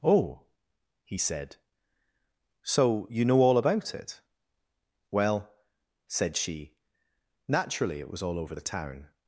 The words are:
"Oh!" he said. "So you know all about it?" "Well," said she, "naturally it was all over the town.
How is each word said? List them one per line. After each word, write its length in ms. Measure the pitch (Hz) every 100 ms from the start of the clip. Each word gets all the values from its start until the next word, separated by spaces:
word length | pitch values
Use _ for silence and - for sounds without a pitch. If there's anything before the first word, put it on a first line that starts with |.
"Oh!" 440 | 151 196 87 - _ _ _ _ _ _
he 160 | _ 95
said. 380 | - 78 69 - _ _ _ _ _ _ _ _ _ _
"So 440 | - - 127 107 -
you 160 | 113 120
know 160 | 131
all 160 | 127 123
about 360 | 147 214 -
it?" 280 | 73 - - _ _ _ _ _ _ _ _ _
"Well," 420 | 101 104 104 101 _ _ _ _ _ _
said 300 | - 87 -
she, 400 | - 80 71 _ _ _ _ _ _ _ -
"naturally 540 | 147 - - 107 73
it 100 | 69
was 120 | 90
all 160 | 92 85
over 180 | 80
the 140 | 78 -
town. 400 | 95 73 67 71 _